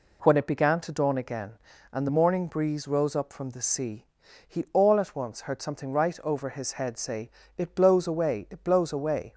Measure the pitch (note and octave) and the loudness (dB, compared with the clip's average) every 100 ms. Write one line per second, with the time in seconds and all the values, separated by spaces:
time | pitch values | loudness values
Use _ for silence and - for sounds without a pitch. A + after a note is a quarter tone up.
0 | _ _ D#3+ D3 - C#3+ D3 E3+ E3 D#3 | _ _ 4 4 2 2 2 2 -2 -2
1 | C#3 C3+ B2 A#2 G2+ A2+ _ - _ B2+ | 0 -2 -6 -8 -8 -14 _ -20 _ -4
2 | C#3 D3+ E3+ F#3 F3 D#3 D#3 D3+ C#3 C#3+ | 0 4 4 2 -4 -4 -2 -4 -2 0
3 | D3 D3 C#3 - C3 B2 - - B2 G#2+ | 0 -2 -6 -10 -10 -6 -6 -4 -6 -8
4 | _ _ _ - _ E3+ - F#3 G3+ G#3 | _ _ _ -20 _ -8 0 4 6 4
5 | F#3 D3 B2 - - C3 - D3 C3+ C#3 | 0 -6 -8 -8 -8 -8 -8 -8 -4 0
6 | E3 E3 D#3 C#3+ C3+ C#3+ B2+ - B2+ A2+ | 0 -2 -4 -4 -4 -8 -8 -6 -6 -6
7 | - A2 A2+ _ - - F3 - F#3 F#3 | -8 -8 -10 _ -16 -8 -6 4 6 6
8 | F3 D#3+ D#3+ G#2+ - F3+ - F#3 E3 C#3+ | 2 -2 0 -2 -6 -8 2 2 2 -4
9 | D3+ C#3+ F#2+ | -2 -2 -4